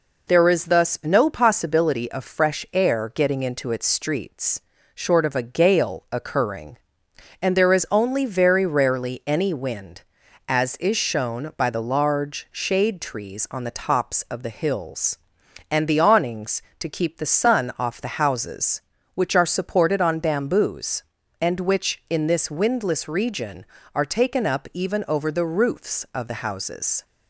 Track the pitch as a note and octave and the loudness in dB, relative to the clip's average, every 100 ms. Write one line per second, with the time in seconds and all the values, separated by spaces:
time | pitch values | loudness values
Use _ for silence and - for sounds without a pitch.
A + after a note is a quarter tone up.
0 | _ _ - F3 E3+ E3+ E3 F3 E3+ - | _ _ 2 4 6 2 2 2 2 -4
1 | D3+ G3 D4+ - A#3 G#3 D#3 D#3 E3 A#2+ | 2 4 4 2 2 2 0 2 2 0
2 | A#2 C3+ - - D3+ - - F#3 F#3 A2+ | -4 -8 -10 0 0 0 -4 0 2 0
3 | A2+ - C#3+ C3+ B2+ B2 B2+ A2+ - - | -2 0 0 0 -4 -4 -4 -4 -2 -4
4 | - C#3 E2+ _ - - _ _ _ - | -2 -4 -6 _ -6 -6 _ _ _ -10
5 | - E3+ D#3 C#3 A#2+ - F3 F#3 A2 F#2+ | 2 2 2 -2 -4 4 4 6 2 -4
6 | _ B2 - C#3+ A2 F#2+ D2+ - _ _ | _ -8 -2 -2 -2 -4 -14 -18 _ _
7 | _ - - - F#3 F#3 F#3 F#3 F#3 G#3 | _ -20 -20 -2 0 4 6 4 4 0
8 | B3 C4+ C4+ F#3 F3+ F#3 F#3 D3 C3+ B2+ | 2 0 -2 4 4 4 2 2 2 2
9 | B2 B2+ - D3+ G3 D3 C3 G#2+ F#2+ F2 | -4 -6 -2 0 0 -2 -4 -6 -10 -18
10 | _ _ _ _ - B2+ B2+ - F3+ A3 | _ _ _ _ -2 0 0 -2 -2 0
11 | - D3+ B2 A#2 D#3 - B2+ A2+ A#2 C3+ | -2 -2 -2 -4 -8 -2 -2 0 -2 0
12 | D3 D3 D3 - - - - F#3+ G#3+ F#3+ | 2 0 -4 -8 -14 -10 -2 2 2 -2
13 | - A2+ G2 G2+ - B2+ A#2+ - - C3 | -10 -10 -10 -8 -8 -6 -6 -8 0 0
14 | - - - A#2+ B2 - D#3 A2+ E2 - | 0 -8 -6 -6 -8 -2 -2 -2 -6 -6
15 | - - _ _ _ - _ D#3 D#3 D3+ | -6 -6 _ _ _ -20 _ -2 2 4
16 | F3 A3 B2+ A2 G#2+ - - _ D#3+ - | 6 4 2 -8 -8 -10 -10 _ -10 -4
17 | E3 - D3+ - A#3 F#3 B2 - A#2+ - | -4 -4 -4 2 4 2 0 -2 -4 -4
18 | B2 - D3 B2 E2+ C#2 - - _ _ | -10 0 0 0 -6 -6 -6 -6 _ _
19 | _ - F3+ F#3+ F3 - F3+ F#3+ E3 F#3+ | _ -4 2 4 4 0 0 2 4 4
20 | F3 D#3+ D#3+ C#3+ C#3 F#3+ D3+ D2 - - | 2 2 0 0 0 2 2 -2 -8 -8
21 | _ _ _ _ E3+ F3+ F3+ G3 - - | _ _ _ _ -2 0 0 0 -2 -8
22 | _ D#3+ D#3 E3+ - D3+ G#3+ B3+ G3+ D#3 | _ -2 2 0 0 -2 0 0 -2 -2
23 | - D#3+ A#3 G#3 G#2+ F2+ - - - - | -2 -2 -2 -4 -8 -10 -18 -20 -8 -4
24 | D3 G#3+ B3+ B3+ F3+ C3+ - F3+ F3+ G#3 | -2 0 0 2 0 -2 -4 -6 -2 -2
25 | - D3 D#3 D#3 E3+ E3 A#3+ - - - | -2 -2 0 -2 -2 2 0 0 -8 -10
26 | - B2+ A2+ A2 A2 F#2+ - - - - | -8 -8 -6 -6 -4 -6 -8 -8 -6 -8
27 | _ _ | _ _